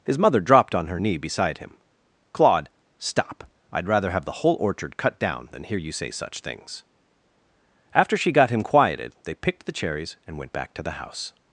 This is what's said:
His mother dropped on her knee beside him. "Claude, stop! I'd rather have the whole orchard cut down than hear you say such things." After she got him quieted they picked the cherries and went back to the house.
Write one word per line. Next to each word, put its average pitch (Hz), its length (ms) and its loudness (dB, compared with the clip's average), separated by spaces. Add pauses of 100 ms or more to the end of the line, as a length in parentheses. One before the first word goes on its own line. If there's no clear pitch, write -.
His 139 140 0
mother 180 220 4
dropped 117 340 6
on 85 140 0
her 87 120 -4
knee 92 200 0
beside 78 420 -2
him. - 200 -18 (540)
"Claude, 92 360 4 (300)
stop! - 500 -6 (220)
I'd 87 160 -2
rather 98 240 2
have 95 140 -2
the - 180 -8
whole 165 160 4
orchard 92 380 -4
cut - 220 -2
down 64 320 -4
than - 140 -14
hear 104 140 -4
you 78 140 -6
say - 180 -8
such - 300 -10
things." - 440 -14 (1080)
After 185 220 4
she 180 140 0
got 135 200 4
him 113 120 0
quieted 80 520 2 (100)
they 82 100 -8
picked - 320 -8
the - 60 -10
cherries 78 440 -6 (100)
and 80 100 -12
went 67 160 -12
back 67 220 -8
to - 80 -10
the 80 100 -6
house. - 400 -12 (200)